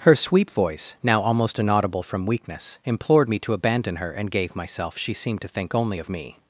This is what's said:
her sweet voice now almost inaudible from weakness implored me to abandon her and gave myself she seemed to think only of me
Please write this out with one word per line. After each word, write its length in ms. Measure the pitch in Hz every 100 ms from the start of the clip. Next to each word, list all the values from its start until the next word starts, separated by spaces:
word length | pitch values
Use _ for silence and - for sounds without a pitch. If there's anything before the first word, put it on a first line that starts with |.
her 140 | 170
sweet 340 | 147 - 185 202
voice 460 | - 87 78 - -
now 180 | 120 110
almost 380 | 104 117 113 -
inaudible 420 | 104 104 101 90
from 240 | - 101
weakness 540 | 95 117 - 78 - -
implored 440 | - 113 - 156 123
me 100 | 107
to 120 | -
abandon 460 | 104 - 120 104 85
her 160 | 87
and 180 | 87 104
gave 240 | 101 90
myself 420 | 90 85 - 85 -
she 160 | -
seemed 280 | 107 123 107
to 80 | -
think 260 | - 90
only 240 | 117 117 92
of 140 | 80
me 320 | 87 65 -